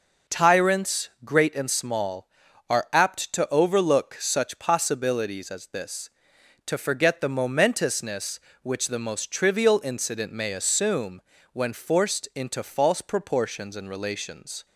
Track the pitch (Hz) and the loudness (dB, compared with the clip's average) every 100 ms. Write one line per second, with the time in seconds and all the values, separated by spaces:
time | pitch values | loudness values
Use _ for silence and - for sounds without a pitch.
0 | _ _ _ - 170 180 185 190 190 - | _ _ _ 4 6 6 4 2 -2 -6
1 | - _ 120 151 156 139 131 - 123 113 | -8 _ 0 2 2 -2 -4 -4 -4 -4
2 | 98 92 _ _ _ _ _ 120 - 160 | -4 -6 _ _ _ _ _ 0 4 4
3 | 190 - - - 156 147 175 196 175 135 | 4 0 -8 -4 2 2 4 4 4 2
4 | - - - 143 123 - - 170 - 135 | 2 -8 -4 -2 -2 -4 0 0 0 -2
5 | 127 123 107 98 90 95 - 98 85 - | -2 -2 -4 -6 -10 -14 -10 -10 -10 -10
6 | - _ _ _ _ _ - 143 - 131 | -14 _ _ _ _ _ -6 -4 -2 2
7 | 165 170 143 135 127 135 208 233 147 - | 2 2 -4 -2 0 2 2 2 -2 -2
8 | 113 101 - - _ _ 127 127 - 120 | -6 -8 -8 -12 _ _ -6 -4 -4 -4
9 | 113 107 - - 190 202 226 214 139 123 | -4 -4 -6 2 2 4 4 4 0 -4
10 | - 113 104 110 110 95 - - 208 175 | -4 -4 -6 -4 -4 -2 0 2 2 0
11 | 101 92 _ _ _ 123 123 117 - 170 | -4 -10 _ _ _ -4 -4 -6 0 2
12 | 202 - - 139 131 - - - 147 175 | 2 -2 -8 -8 -6 -8 -6 2 2 2
13 | - 202 - 135 110 - 101 101 98 98 | -4 -6 0 0 0 -6 -10 -10 -10 -6
14 | 104 104 - 85 - - - | -4 -4 -8 -12 -14 -16 -16